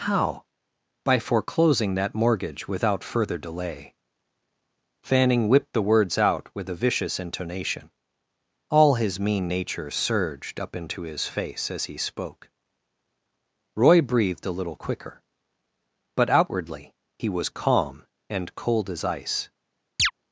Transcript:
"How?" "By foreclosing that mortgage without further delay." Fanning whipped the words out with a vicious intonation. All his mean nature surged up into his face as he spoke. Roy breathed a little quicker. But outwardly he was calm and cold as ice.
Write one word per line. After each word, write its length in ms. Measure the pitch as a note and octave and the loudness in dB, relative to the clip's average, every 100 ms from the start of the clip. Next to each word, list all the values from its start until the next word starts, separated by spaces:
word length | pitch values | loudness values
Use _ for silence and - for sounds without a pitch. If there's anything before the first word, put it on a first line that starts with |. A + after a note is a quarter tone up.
"How?" 400 | - G3 F2+ - _ _ _ _ _ _ | 0 0 0 -4 _ _ _ _ _ _
"By 160 | - B2+ | 2 2
foreclosing 720 | - A#2 - - E3 C3 G#2 | 4 0 2 2 4 4 2
that 220 | F#2+ G2 | 0 0
mortgage 520 | A2 A#2 G#2+ F2 D2 - | 2 2 2 -2 -8 -6
without 360 | F#2+ A2 G2 | 0 0 0
further 340 | - A#2 G#2 F2 | -2 -2 -2 -4
delay." 560 | E2 E2+ F2+ C#2+ C#2+ _ _ _ _ _ _ _ _ _ _ _ | -6 -6 -6 -6 -14 _ _ _ _ _ _ _ _ _ _ _
Fanning 440 | - C3 B2+ B2 G#2+ | 0 2 4 4 4
whipped 260 | C3+ - | 4 4
the 80 | A#2+ | -2
words 360 | G2+ A2 G2 - | 4 4 2 2
out 320 | G#2 E2 - | 2 0 -6
with 120 | G2+ F#2 | -10 -8
a 60 | |
vicious 440 | F2 B2 - F2 - | -2 0 0 -4 -4
intonation. 720 | F2 - F2 F#2 F2+ E2+ - _ _ _ _ _ _ _ _ | -8 -8 -6 -6 -6 -8 -10 _ _ _ _ _ _ _ _
All 240 | D3+ D3+ | 4 4
his 240 | A#2+ G#2+ F#2 | 4 -2 0
mean 300 | G#2 G2+ F2+ | 0 0 0
nature 420 | F2+ F2+ - D2 | -2 -2 -6 -6
surged 680 | - - A2 E2+ C#2+ - - | -6 -2 0 -2 -4 -12 -10
up 160 | F#2+ | -8
into 260 | F#2 E2 - | -8 -8 -8
his 260 | E2 D#2 - | -8 -6 -6
face 440 | - E2+ - - | -4 -6 -8 -8
as 140 | F2+ | -6
he 120 | - D2+ | -8 -8
spoke. 540 | - - F2 - - _ _ _ _ _ _ _ _ _ _ _ _ | -8 -6 -8 -10 -20 _ _ _ _ _ _ _ _ _ _ _ _
Roy 280 | - C3 F3 | 4 6 6
breathed 420 | B2 B2 G2+ E2+ | 4 2 2 0
a 60 | G2 | -4
little 260 | F2+ F2 D#2 | -4 -6 -6
quicker. 460 | - - - - _ _ _ _ _ _ _ _ _ | -8 -8 -10 -16 _ _ _ _ _ _ _ _ _
But 140 | - A#2+ | 0 4
outwardly 640 | C#3+ - F#2+ E2 C#2+ C#2+ _ _ _ | 4 4 -2 -4 -12 -14 _ _ _
he 120 | A2 | -2
was 200 | F2+ E2 | -2 -4
calm 560 | - C3+ A#2+ D2 C#2+ _ _ _ | -2 2 2 2 -8 _ _ _
and 260 | G2+ F2+ | -6 -6
cold 360 | - - A2+ G2 | -6 -2 -2 -2
as 120 | E2+ | -4
ice. 460 | F#2+ D#2+ C2+ - - _ _ _ _ - - _ _ | -4 -4 -6 -8 -8 _ _ _ _ -2 -2 _ _